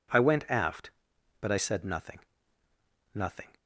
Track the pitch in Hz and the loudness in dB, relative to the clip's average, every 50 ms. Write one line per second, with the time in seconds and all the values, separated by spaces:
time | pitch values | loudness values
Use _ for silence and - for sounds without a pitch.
0 | _ _ - 120 123 147 156 147 - - 131 117 87 80 - - - - _ _ | _ _ 4 6 6 6 4 2 0 0 0 0 0 0 -2 -6 -18 -20 _ _
1 | _ _ _ _ _ _ _ _ - 104 101 98 - - 107 92 85 98 87 82 | _ _ _ _ _ _ _ _ -2 -2 0 0 0 -2 -4 -4 -2 -4 -6 -6
2 | - - - - - _ _ _ _ _ _ _ _ _ _ _ _ _ _ _ | -6 -12 -18 -20 -20 _ _ _ _ _ _ _ _ _ _ _ _ _ _ _
3 | _ _ _ 104 95 95 - - - - _ _ _ | _ _ _ -6 -6 -6 -6 -12 -20 -20 _ _ _